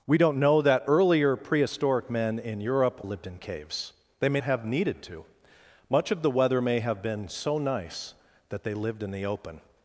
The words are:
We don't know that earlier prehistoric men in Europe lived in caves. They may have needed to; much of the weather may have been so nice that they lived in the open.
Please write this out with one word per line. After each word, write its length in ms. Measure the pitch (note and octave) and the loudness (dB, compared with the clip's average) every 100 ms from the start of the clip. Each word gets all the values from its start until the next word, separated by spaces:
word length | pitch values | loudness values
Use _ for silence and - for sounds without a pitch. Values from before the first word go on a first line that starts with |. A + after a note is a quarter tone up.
| - | 2
We 100 | D#3 | 4
don't 220 | E3 C#3 | 4 4
know 220 | C#3+ D3+ | 4 6
that 220 | C#3+ C3 - | 6 4 4
earlier 480 | D#3 F#3 E3 C#3+ | 4 6 4 4
prehistoric 720 | B2+ - D3+ C3+ - C#3 B2+ - | 0 0 0 2 0 0 0 0
men 300 | A#2 A2+ A2+ | -2 0 -2
in 200 | A2+ G#2 | -6 -6
Europe 400 | G#2+ C3+ B2+ - | -2 2 2 0
lived 260 | G2 G2 F#2+ | -10 -8 -10
in 120 | F2+ | -12
caves. 540 | - E2+ D2+ - - _ _ _ | -10 -10 -10 -12 -12 _ _ _
They 100 | C#3 | -2
may 120 | C#3 | 0
have 240 | C3+ B2+ | 0 -2
needed 360 | A2 C3+ F#3+ G#2 | -2 -2 -2 -4
to; 220 | - E2 - _ _ _ _ _ _ | -12 -16 -18 _ _ _ _ _ _
much 220 | C#3 D3 | 0 0
of 100 | F#3 | 0
the 100 | D#3 | 2
weather 300 | B2+ C3 B2+ | 2 2 2
may 180 | B2 A#2+ | 2 0
have 220 | A#2 G2+ | -2 -4
been 280 | A2 G#2+ F#2+ | -4 -6 -8
so 280 | - D3 D3+ | -6 -4 -2
nice 560 | C#3 B2 E2+ - - - _ _ _ | -2 -4 -6 -12 -14 -20 _ _ _
that 140 | G#2 | -8
they 100 | A2 | -6
lived 300 | G#2 A2 A2 | -4 -4 -4
in 80 | G2+ | -8
the 140 | G2 | -6
open. 360 | G2 G2+ F2 D#2 _ _ | -4 -6 -8 -16 _ _